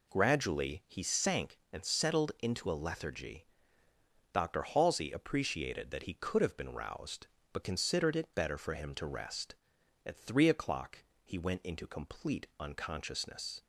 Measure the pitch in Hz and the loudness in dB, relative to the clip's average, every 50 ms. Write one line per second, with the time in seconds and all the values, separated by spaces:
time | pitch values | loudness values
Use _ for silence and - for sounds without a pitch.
0 | _ _ - 95 98 120 147 143 127 104 78 71 69 67 76 90 _ _ - 98 | _ _ 2 4 6 6 6 4 4 0 0 0 0 -2 -4 -8 _ _ -8 -6
1 | 87 - - - - 196 180 131 78 - - _ _ _ - 92 - - - - | -2 0 0 2 2 2 2 2 -2 -4 -10 _ _ _ -10 -8 -2 0 2 2
2 | - 160 165 160 151 147 - - - 117 120 - - 95 82 73 76 82 87 - | 2 4 4 4 2 2 -2 -2 0 0 0 0 0 -2 0 0 0 -2 -2 -2
3 | - 78 65 - 65 57 53 - - _ _ _ _ _ _ _ _ _ _ _ | -4 -6 -6 -6 -10 -10 -10 -12 -16 _ _ _ _ _ _ _ _ _ _ _
4 | _ _ _ _ _ _ - 95 85 85 - 76 - - - 143 160 175 156 - | _ _ _ _ _ _ 0 0 0 2 -2 -4 -4 2 4 6 6 6 6 2
5 | 80 69 - - _ - - 139 139 - - 80 69 64 62 - 57 - - 67 | -2 -4 -4 -8 _ 0 0 0 0 0 -2 -2 -2 -2 -4 -6 -6 -6 -6 -6
6 | - - 90 _ - - - 220 196 107 - - 69 64 62 58 57 52 - - | -6 -6 -8 _ -6 0 2 2 2 2 0 -6 -8 -6 -6 -6 -6 -6 -8 -8
7 | - - - - - _ _ _ _ _ _ - - - 92 90 - - - 175 | -8 -10 -10 -10 -12 _ _ _ _ _ _ -4 -2 0 0 0 2 2 4 4
8 | 170 160 151 160 - _ _ - 82 71 73 73 - - 78 71 76 73 71 - | 4 4 4 2 -2 _ _ 0 0 0 0 -2 -2 -4 -4 -4 -4 -6 -4 -4
9 | - 73 67 58 53 - - - - _ - _ _ _ _ _ _ _ _ _ | -4 -4 -4 -4 -6 -6 -6 -8 -8 _ -12 _ _ _ _ _ _ _ _ _
10 | _ - - - - - 113 135 160 165 151 - - - 76 65 - - - - | _ -10 -10 -10 -8 0 6 6 8 8 6 4 0 -2 -2 -2 -2 -8 -12 -20
11 | _ _ _ _ _ - 98 90 85 92 92 90 - 90 85 - - - - 80 | _ _ _ _ _ -6 -4 -2 0 0 -2 0 -2 -6 -6 -6 -6 -6 -6 -8
12 | 73 - - - - 160 127 - - _ _ - 78 73 71 - - - 78 73 | -8 -8 -12 -6 -2 -2 -2 -2 -4 _ _ -8 -8 -8 -6 -6 -6 -4 -4 -4
13 | - - - - - - - - - - - - _ | -4 -4 -4 -6 -6 -6 -8 -10 -8 -8 -10 -10 _